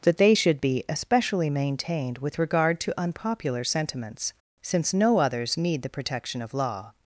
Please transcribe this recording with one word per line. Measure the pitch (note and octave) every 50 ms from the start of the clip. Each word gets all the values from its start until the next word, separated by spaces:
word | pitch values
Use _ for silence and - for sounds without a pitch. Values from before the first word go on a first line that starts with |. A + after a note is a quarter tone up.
| -
That | F3 E3+
they | - G3 G#3+
should | A3 - - F3 D#3 C3+
be | - C3+ C3 B2 -
especially | - D3 - - _ A#3+ B3 A3+ - G#3 F3+ E3 D3+
maintained | C#3+ C#3+ C#3 C#3+ C#3 C3 - - E3+ D#3 C3 B2+ B2 A#2+
with | C3+ D3 -
regard | - E3 D#3 - D#3+ D#3+ D#3+ E3+ E3
to | - - - -
unpopular | F3 F3 E3 - - A3 A3+ - - C#3+ B2 A#2+ B2+
sentiments, | - - E3 D#3 - - B2+ A#2 G#2+ A#2 - - - - _ _ _ _ _
since | - - - F3 D#3 - -
no | F#3+ G#3+ A#3 A#3
others | F#3+ D3 C3 B2+ A#2+ A#2+ A#2 -
need | D#3+ E3+ F3 E3 C3+
the | A#2+ C3
protection | - D3 B2+ - C#3+ A#2+ - - - B2
of | A#2 A2 -
law. | C3+ C3+ B2 G#2+ F#2+ G2 A2 _ _ _ _